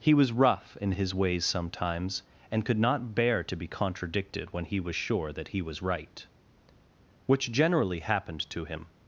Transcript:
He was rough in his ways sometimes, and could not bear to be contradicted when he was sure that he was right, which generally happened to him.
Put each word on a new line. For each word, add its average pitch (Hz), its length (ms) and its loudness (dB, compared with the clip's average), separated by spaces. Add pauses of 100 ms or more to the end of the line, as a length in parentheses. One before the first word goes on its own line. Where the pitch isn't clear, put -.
He 156 120 8
was 139 160 6
rough 117 500 2
in 98 120 2
his 92 200 0
ways 90 320 2
sometimes, 87 760 -2 (260)
and 110 160 0
could 113 160 0
not 117 380 0
bear 117 260 2
to - 140 -4
be 85 100 -6
contradicted 90 840 -4
when 87 120 -4
he 98 140 -2
was 87 160 -4
sure 82 380 -2
that 78 160 -8
he 95 120 -2
was 80 220 -6
right, 87 420 -4 (1000)
which 135 240 2
generally 123 480 2
happened 92 520 -4
to 82 140 -6
him. 80 220 -8 (200)